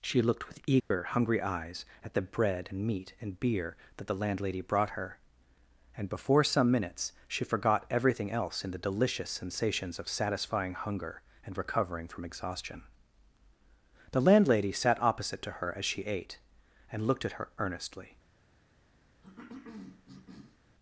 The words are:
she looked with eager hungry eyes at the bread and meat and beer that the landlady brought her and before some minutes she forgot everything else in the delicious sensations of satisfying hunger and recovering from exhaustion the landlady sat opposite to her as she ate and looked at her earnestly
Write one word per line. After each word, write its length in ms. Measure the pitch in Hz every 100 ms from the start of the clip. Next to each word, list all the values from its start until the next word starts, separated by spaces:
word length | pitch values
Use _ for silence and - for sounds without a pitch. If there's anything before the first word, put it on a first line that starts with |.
she 200 | - 123
looked 260 | 113 - -
with 140 | -
eager 380 | - 131 _ 95
hungry 380 | 87 120 113 110
eyes 440 | 95 87 82 90 - -
at 120 | -
the 60 | -
bread 500 | 92 - 107 90 90
and 160 | 95 110
meat 280 | 95 95 -
and 180 | 104 90
beer 380 | 123 104 85 - - -
that 100 | 101
the 80 |
landlady 460 | 98 104 95 98 92
brought 300 | 92 101 104
her 300 | - 92 - _ _ _ _ _ _ - -
and 140 | 98
before 340 | 101 - 143
some 260 | 147 151 120
minutes 420 | 123 90 - - - -
she 200 | - -
forgot 400 | 107 110 107 -
everything 400 | 120 127 120 101
else 320 | 117 90 -
in 100 | 95
the 140 | 90 101
delicious 440 | 98 123 - 87
sensations 680 | - 92 - 110 - 92 87
of 100 | -
satisfying 680 | - 104 101 - 107 92
hunger 480 | 90 107 101 82 - _ - -
and 100 | 95
recovering 520 | - 117 90 87 85
from 180 | - 85
exhaustion 560 | - 90 90 - - - - _ _ _ _ _ _ _ _ _ _ -
the 80 | 135
landlady 520 | 143 214 170 110 101
sat 300 | - 123 117
opposite 380 | 120 - 101 -
to 100 | -
her 240 | - 87 95
as 100 | -
she 160 | -
ate 360 | 98 98 - - _ - _ _ -
and 140 | 110 110
looked 180 | 131
at 160 | 101 -
her 80 | - -
earnestly 540 | 98 87 - 92 95 - _ _ _ _ _ _ _ _ _ _ 190 190 240 254 226 220 180 - - 131 64 - - _ _ _